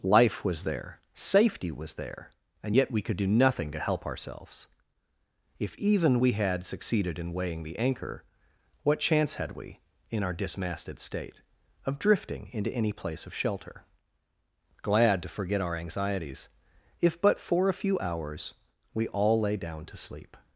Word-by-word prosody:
Life 105 +2 +6
was 90 -5 -1
there, 75 -5 -5
safety 200 - +4
was 80 0 -7
there, - - -9 0.3
and 105 0 -1
yet 135 +2 +6
we 110 -4 0
could 105 -1 -3
do 100 - 0
nothing 120 - +4
to 80 - -5
help - - -1
ourselves! - - -6 0.9
If 105 - -4
even 170 -12 +4
we 125 0 +5
had 90 -4 0
succeeded 90 -8 0
in 85 0 -5
weighing 85 -2 -3
the 80 +6 -8
anchor, 130 +2 -1 0.6
what 150 +1 +3
chance 155 -2 +3
had - - -5
we, - - -12 0.3
in 110 -2 -1
our 90 -2 -1
dismasted 85 -1 -3
state, - - -3 0.5
of 135 +1 -1
drifting 205 +4 +1
into 105 -4 -2
any 110 -4 0
place 85 -6 -5
of - - -13
shelter? - - -4 1.0
Glad 105 -3 +5
to - - -7
forget 100 0 -2
our 85 -2 -1
anxieties, 85 -2 -4 0.5
if 170 -1 +3
but 205 +2 +5
for 180 +2 +2
a 190 - +1
few 195 -2 +1
hours, 80 -3 -4 0.4
we 110 0 0
all 105 +2 +3
lay 105 0 +1
down 80 -4 -8
to - - -12
sleep. - - -9
100 Hz, 165 wpm, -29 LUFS, 85-125 Hz, 1.0 s, Life